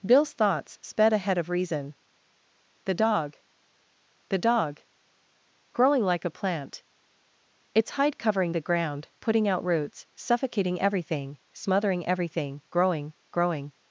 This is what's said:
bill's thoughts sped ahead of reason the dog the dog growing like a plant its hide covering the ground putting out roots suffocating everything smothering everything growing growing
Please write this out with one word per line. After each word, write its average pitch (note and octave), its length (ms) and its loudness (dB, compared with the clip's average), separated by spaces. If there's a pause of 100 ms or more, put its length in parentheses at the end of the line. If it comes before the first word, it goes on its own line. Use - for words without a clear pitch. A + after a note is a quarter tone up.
bill's C4+ 300 4
thoughts F#3+ 480 -2
sped A3 320 2
ahead F#3+ 240 0
of E3+ 120 -2
reason E3 440 -2 (920)
the F#3+ 100 -2
dog F#3+ 420 0 (920)
the F#3+ 100 0
dog F#3 420 0 (920)
growing C4 300 4
like F3+ 220 0
a E3 60 0
plant E3 520 -6 (920)
its A3 160 2
hide C#4+ 260 0
covering F#3+ 340 0
the E3 100 0
ground D#3 480 -2 (100)
putting A3 280 2
out F#3+ 160 0
roots E3 520 -2
suffocating G3 680 -2
everything D#3+ 560 -2 (160)
smothering F#3+ 540 0
everything E3 540 -4 (100)
growing E3 420 0 (160)
growing D#3+ 440 -2 (160)